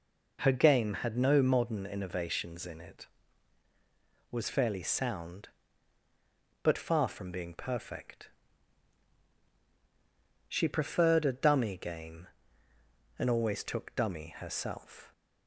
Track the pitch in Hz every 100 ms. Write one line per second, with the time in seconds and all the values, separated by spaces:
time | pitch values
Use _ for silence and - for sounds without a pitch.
0 | _ _ _ - 139 127 151 131 107 101
1 | 120 113 131 147 131 127 117 107 95 101
2 | 95 92 85 - 87 82 87 80 87 -
3 | - _ _ _ _ _ _ _ _ _
4 | _ _ _ 120 - - 120 98 87 -
5 | 127 95 85 92 - _ _ _ _ _
6 | _ _ _ _ _ _ - - - 160
7 | 120 - 92 90 87 - - 123 - 82
8 | - - - _ _ _ _ _ _ _
9 | _ _ _ _ _ _ _ _ _ _
10 | _ _ _ _ _ - 156 - 143 -
11 | 165 165 151 123 - 143 113 92 87 82
12 | 80 82 90 _ _ _ _ - _ _
13 | _ - 127 117 113 101 - 113 - -
14 | 110 82 78 - 87 - 113 - - -
15 | - _ _ _